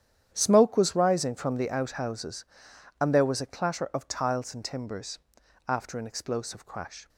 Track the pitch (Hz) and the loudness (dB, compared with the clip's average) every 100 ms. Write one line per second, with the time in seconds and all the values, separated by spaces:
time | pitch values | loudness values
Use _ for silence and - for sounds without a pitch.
0 | _ _ _ - - 208 233 - 185 180 | _ _ _ -4 6 8 8 4 2 4
1 | 180 180 139 120 139 127 127 131 131 - | 4 2 -2 -4 -4 -2 -2 -2 -4 -4
2 | 120 113 80 - - - - - - _ | -6 -6 -10 -12 -18 -20 -20 -20 -20 _
3 | 147 143 135 131 135 - 175 - 160 139 | 4 6 4 0 -6 -4 -4 -4 -6 -6
4 | - - 127 127 123 120 - 131 120 101 | -8 -4 0 0 -4 -10 -8 -8 -6 -8
5 | - - _ _ _ _ - 127 - 120 | -10 -14 _ _ _ _ -4 -4 -4 -10
6 | 113 - - 117 113 107 - 107 82 - | -8 -10 -6 -6 -6 -14 -12 -12 -12 -14
7 | - | -20